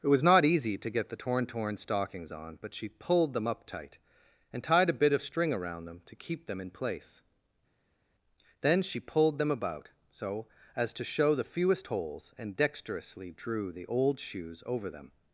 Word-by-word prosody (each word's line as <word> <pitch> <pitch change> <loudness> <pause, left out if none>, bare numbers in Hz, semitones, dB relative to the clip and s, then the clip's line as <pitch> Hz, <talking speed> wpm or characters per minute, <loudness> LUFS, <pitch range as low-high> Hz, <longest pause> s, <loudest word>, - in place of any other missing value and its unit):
It - - -3
was 140 -1 +6
not 180 -1 +10
easy 140 - +3
to - - -5
get - - -1
the - - -7
torn 125 0 -1
torn 110 -3 -4
stockings 100 -5 -4
on, 80 0 -11
but - - -10
she 110 - -6
pulled 160 - +2
them 115 -2 -1
up 115 - -3
tight, - - -11 0.5
and 120 - -6
tied 170 +3 +6
a 170 - 0
bit 145 0 +6
of 140 - +3
string 150 +2 0
around 85 -5 -5
them 85 +1 -14
to - - -15
keep 165 -1 -8
them 95 - -5
in 95 -1 -10
place. 90 - -6 1.4
Then 165 +7 +5
she 190 - -3
pulled 155 -1 +3
them 150 0 +2
about 140 - -4 0.2
so 105 +3 -6 0.3
as 120 -2 0
to 120 - -5
show 150 +4 +3
the - - -1
fewest 185 +2 +1
holes, - - -6
and 105 -3 -9
dexterously 145 -9 -2
drew 105 +2 -5
the 90 0 -11
old 135 +3 +1
shoes 85 -7 -8
over 125 -5 -3
them. - - -15
120 Hz, 195 wpm, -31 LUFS, 100-150 Hz, 1.4 s, not